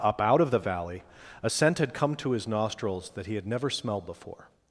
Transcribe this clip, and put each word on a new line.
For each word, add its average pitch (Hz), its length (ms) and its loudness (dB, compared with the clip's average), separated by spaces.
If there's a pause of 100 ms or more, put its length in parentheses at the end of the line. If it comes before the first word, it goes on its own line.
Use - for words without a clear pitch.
Up 104 180 2
out 117 220 6
of 151 80 4
the 117 100 2
valley 87 440 -4 (400)
a 113 60 2
scent 160 280 4
had 139 160 0
come 147 220 0
to 139 160 -2
his 113 160 -2
nostrils 107 640 -2
that 95 160 -10
he 107 80 -4
had 98 120 -4
never 123 220 -2
smelled 104 360 -4
before. - 440 -14 (200)